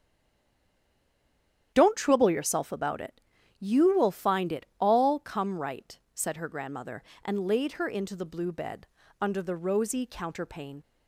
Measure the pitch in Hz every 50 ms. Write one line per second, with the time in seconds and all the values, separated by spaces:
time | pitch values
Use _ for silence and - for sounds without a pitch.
0 | _ _ _ _ _ _ _ _ _ _ _ _ _ _ _ _ _ _ _ _
1 | _ _ _ _ _ _ _ _ _ _ _ _ _ _ _ 254 311 415 440 -
2 | - - 269 247 254 190 165 151 151 - - 160 147 - - 135 151 143 151 -
3 | - - _ _ _ _ _ _ _ _ _ _ 196 196 226 269 330 370 392 381
4 | 269 196 180 - - 202 190 190 185 170 160 135 - _ _ _ 196 202 226 240
5 | 262 277 294 285 _ - - 220 190 196 190 170 143 139 135 - _ _ - _
6 | _ _ _ - - 175 156 156 165 147 151 147 135 135 139 127 123 - 120 104
7 | _ - - - _ - 208 202 185 185 214 240 277 302 - - 349 311 - 202
8 | 196 - 202 175 185 160 165 165 175 180 170 160 151 143 - - - _ _ _
9 | _ _ _ _ 202 202 196 196 180 180 180 170 165 190 196 208 226 214 - 254
10 | 247 - - - 180 165 160 - 170 - - 165 143 139 139 143 _ _ _ _
11 | _